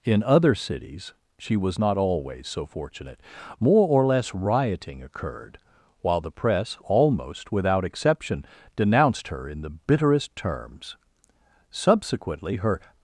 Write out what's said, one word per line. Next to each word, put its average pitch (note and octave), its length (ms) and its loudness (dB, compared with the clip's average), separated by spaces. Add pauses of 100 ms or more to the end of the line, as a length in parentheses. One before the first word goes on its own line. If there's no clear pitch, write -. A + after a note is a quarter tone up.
In G#2+ 200 2
other D3 320 4
cities - 580 -10 (240)
she - 200 -2
was F#2 220 -2
not G#2 200 2
always C#2+ 500 -2
so - 180 -6
fortunate; C#2+ 540 -12 (400)
more F#3 280 6
or C3+ 180 4
less C3 280 0
rioting F#2+ 680 -2
occurred, A#1 560 -12 (420)
while F2 220 0
the E2 100 -10
press, G2 520 -2
almost G2 680 0
without F#2+ 320 2
exception, G#2 640 -2 (300)
denounced A#2+ 520 4
her C2+ 200 -10
in D2+ 140 -10
the D2+ 80 -8 (200)
bitterest D3 460 2
terms. B1 600 -8 (760)
Subsequently, F#2+ 880 0
her F#2+ 220 0 (240)